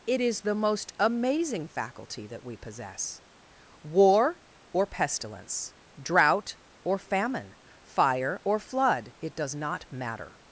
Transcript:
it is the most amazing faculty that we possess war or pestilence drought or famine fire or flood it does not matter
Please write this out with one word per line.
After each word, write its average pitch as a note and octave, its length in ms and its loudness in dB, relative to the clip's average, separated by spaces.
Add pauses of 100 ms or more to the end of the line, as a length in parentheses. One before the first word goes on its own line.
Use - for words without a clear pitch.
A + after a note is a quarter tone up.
it B3 120 2
is A#3+ 220 0
the G#3 140 0
most G#3+ 420 0
amazing A#3+ 680 0
faculty A2+ 600 -8
that A2 160 -12
we A#2+ 140 -10
possess G#2 640 -10 (640)
war G3 580 6 (320)
or G3 140 2
pestilence - 880 -6 (260)
drought E3 560 2 (260)
or F#3+ 140 0
famine F#3+ 580 -4 (280)
fire C3+ 600 0
or G#3 160 0
flood G#3 600 0
it D#3+ 160 -8
does C#3+ 200 -4
not D3+ 360 -6
matter A2+ 480 -8 (120)